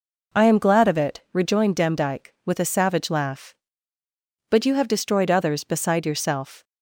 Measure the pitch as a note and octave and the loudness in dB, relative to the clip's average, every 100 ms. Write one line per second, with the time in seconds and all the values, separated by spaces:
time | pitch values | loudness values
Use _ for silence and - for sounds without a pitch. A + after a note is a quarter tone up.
0 | _ _ _ G3+ A3+ G#3+ G3 G#3 A3 D#3+ | _ _ _ 2 4 4 4 4 4 2
1 | C#3+ - _ F3+ F3 G3+ G#3+ F3+ E3 D#3+ | -4 -6 _ -4 0 0 0 0 -2 0
2 | C#3+ C3+ - _ - F3+ F3 - F#3+ F3 | -4 -6 -14 _ -6 -2 -2 0 0 -2
3 | - D#3+ C#3 C3+ - _ _ _ _ _ | -2 -4 -4 -8 -18 _ _ _ _ _
4 | _ _ _ _ _ A3+ C4 C4+ B3+ G#3+ | _ _ _ _ _ 0 2 -2 -2 -2
5 | - G3+ F3+ F3+ E3+ D3 - E3 - E3 | -2 -2 2 0 0 -4 -6 -6 -2 -2
6 | D#3+ D3 - C#3 C3+ - _ _ | -2 -4 -4 -6 -8 -18 _ _